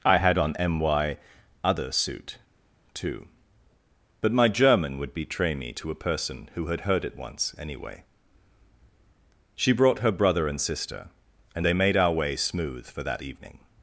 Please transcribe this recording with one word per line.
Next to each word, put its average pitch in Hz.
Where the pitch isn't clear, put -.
I 92
had 90
on 78
MY 78
other 76
suit, -
too, 58
but 110
my 120
German 101
would 69
betray 82
me 64
to -
a 78
person 71
who 80
had 85
heard 95
it -
once, -
anyway. 64
She -
brought 131
her 110
brother 87
and 73
sister, -
and 85
they 87
made 95
our 87
way 73
smooth 69
for -
that 65
evening. -